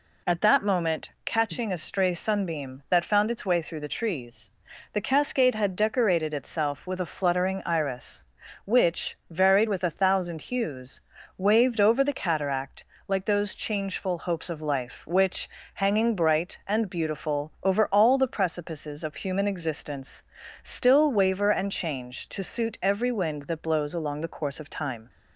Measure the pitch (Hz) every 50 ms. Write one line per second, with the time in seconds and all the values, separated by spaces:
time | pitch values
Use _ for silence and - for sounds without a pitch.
0 | _ _ _ _ _ - 175 170 - 208 247 - 180 208 190 180 165 160 160 -
1 | - - _ _ _ - - 220 226 - - - 233 214 185 170 - - - 196
2 | 190 185 175 165 - - 214 208 196 175 160 147 139 131 131 139 - _ 180 175
3 | 170 - 208 208 214 220 233 - - 196 175 170 156 - 165 156 147 143 - -
4 | 233 220 175 135 120 120 - - - - _ _ _ - - - - _ - 208
5 | 208 - 262 285 294 - - 277 254 254 214 214 214 196 185 175 208 220 - 262
6 | 233 208 175 165 156 156 156 143 - - - 170 151 147 143 - - 185 185 170
7 | 180 - - - 190 175 175 180 180 190 190 190 - 180 170 160 151 139 123 127
8 | - - - - - _ _ _ - - - - _ 196 220 254 196 170 175 -
9 | - - - _ _ _ 165 165 190 190 190 202 220 220 202 180 - 170 - -
10 | 190 190 196 190 180 175 165 156 - - 247 254 226 165 135 127 127 127 - -
11 | _ _ _ - - - _ - 185 202 214 226 247 262 226 214 202 214 233 247
12 | 269 277 277 - - 185 160 151 147 143 139 135 135 - _ - - _ _ -
13 | _ - 196 190 190 - 208 202 208 202 - - - - 214 202 196 196 - -
14 | - 190 180 165 - 180 170 156 - - 165 147 156 151 143 131 123 120 - -
15 | - - 170 185 190 185 - - - - - - - - _ - 196 202 208 214
16 | 226 233 220 175 165 160 156 156 175 - - - _ - 208 226 220 180 - 170
17 | 160 151 156 - - 156 147 147 147 156 - _ - 190 185 202 214 - - 208
18 | 214 240 262 262 262 247 - - 196 175 - 175 170 - 160 - - 151 147 151
19 | 165 156 - - - 190 185 190 202 202 196 175 160 165 147 - - - 143 135
20 | 131 - - - _ _ _ - - - - - - - - - - 247 262 294
21 | 311 302 247 208 190 190 185 185 202 208 202 160 196 202 - - - 165 143 131
22 | 123 123 123 - - _ - - 185 - - - 226 226 233 - - 190 202 208
23 | 240 247 247 214 175 160 151 147 139 143 165 156 - 160 160 156 147 143 165 170
24 | 156 147 143 151 156 - - - 156 143 - - 147 - - - 156 139 123 113
25 | 113 120 _ _ _ _ _